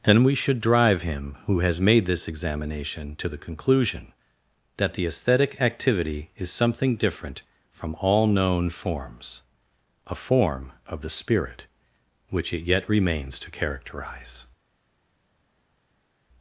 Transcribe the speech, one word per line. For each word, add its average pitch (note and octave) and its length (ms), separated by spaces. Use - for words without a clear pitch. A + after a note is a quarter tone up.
And A2 220
we C#3 100
should C3 260
drive A2+ 420
him C#2+ 340
who F#2+ 140
has F2 200
made G#2 260
this F2+ 220
examination D2+ 920
to - 100
the C#2+ 100
conclusion, A2+ 760
that G2 180
the F2+ 120
aesthetic B2+ 540
activity F2 760
is F2+ 160
something A#2+ 440
different D#2+ 460
from - 300
all G#2 260
known F#2 440
forms, C2+ 720
a - 100
form C#2+ 560
of D#2 160
the D#2+ 80
spirit, - 560
which F2 220
it E2 120
yet F2+ 260
remains E2 500
to - 120
characterize. - 960